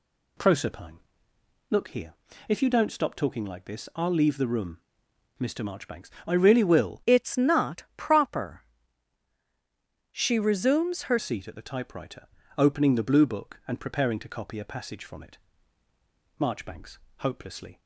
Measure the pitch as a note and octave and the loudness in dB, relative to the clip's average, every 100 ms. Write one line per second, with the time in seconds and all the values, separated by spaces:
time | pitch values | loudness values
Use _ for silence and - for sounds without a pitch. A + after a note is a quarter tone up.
0 | _ _ _ _ G3 D#3+ A2 - E2+ D#2+ | _ _ _ _ 2 4 0 -6 -16 -18
1 | _ _ _ _ _ _ _ G#3 - A#2+ | _ _ _ _ _ _ _ -2 -2 -10
2 | E2 _ _ - - G#3+ C4 A#3+ G#3 - | -12 _ _ -20 -6 -2 2 2 0 -2
3 | - - C#3 A#2+ G2+ F#2 - G#2+ - - | -6 -2 -4 -2 -8 -10 -12 -14 -12 -6
4 | F3 E3+ D3+ C#3 B2 A#2 F2+ E2 _ _ | -2 2 2 2 -2 0 -4 -10 _ _
5 | _ _ _ _ B2 - G#2 F#2 - E2 | _ _ _ _ -6 -4 -8 -8 -14 -16
6 | - - - F3+ F#3+ A#3+ F#3+ D#3+ G2 - | -16 -16 -2 6 8 6 6 4 4 -4
7 | - B3 - - C4 E4 C3 E3 - - | 4 4 4 0 2 2 0 -8 -18 -18
8 | - D#4 C#4+ C#3+ F2+ E2+ _ _ _ _ | 2 4 4 -4 -6 -12 _ _ _ _
9 | _ _ _ _ _ _ _ _ _ _ | _ _ _ _ _ _ _ _ _ _
10 | _ - - A3+ G#3 G3 A#3 D4+ E4+ F4 | _ -6 -2 0 2 2 2 2 0 -4
11 | - A#3+ - G#2+ - - - C3 B2 F2+ | -2 -2 0 -6 -6 -14 -10 -8 -8 -12
12 | D#2+ - _ _ _ - C#3+ C#3+ C#3+ A#2+ | -14 -18 _ _ _ 2 2 4 2 4
13 | A2 C#3+ C#3 G#2 - - - B2 B2+ - | 4 4 4 0 -8 -16 -8 -8 -6 -2
14 | C3 A2 - - G#2 G#2+ G#2 - - G2+ | -2 -2 -6 -10 -8 -10 -8 -10 -10 -14
15 | - D#2+ D#2+ - _ _ _ _ _ _ | -14 -16 -16 -20 _ _ _ _ _ _
16 | _ _ _ _ C#3 G#2+ - F2+ - - | _ _ _ _ -4 -2 -10 -14 -16 -20
17 | - _ C3+ B2 F#2+ - F#2 - | -20 _ -6 -6 -12 -14 -16 -18